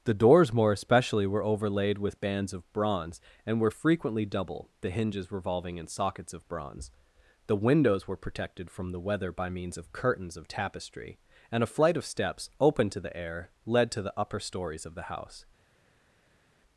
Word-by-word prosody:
The 115 - +2
doors 115 - +9
more 110 -3 +5
especially 110 0 +4
were 105 +2 0
overlaid 100 -1 0
with 100 0 -4
bands 100 -1 -2
of 90 -2 -12
bronze, 100 -6 -1 0.2
and 110 +1 0
were 110 - +5
frequently 145 -4 +1
double, 100 -4 -6
the - - -4
hinges 105 -5 -3
revolving 90 -2 -5
in 80 -2 -11
sockets - - -4
of - - -15
bronze. 65 +1 -10 0.6
The 105 - +3
windows 120 - +4
were 95 - -4
protected - - -9
from 90 -1 -8
the 90 - -7
weather 100 0 -2
by 90 +1 -5
means 90 -1 -7
of 85 +1 -14
curtains 95 -10 -2
of 80 - -17
tapestry; - - -8 0.3
and 115 0 +2
a - - -4
flight 160 +2 +5
of 140 - -3
steps, - - -4
open 145 -7 +5
to - - -7
the - - -10
air, 85 +1 -8 0.2
led 120 +1 +4
to 115 -3 -4
the 100 - -7
upper 105 +1 -3
stories 90 -6 -7
of 80 - -14
the 90 - -11
house. - - -11
100 Hz, 185 wpm, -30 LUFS, 90-110 Hz, 0.6 s, doors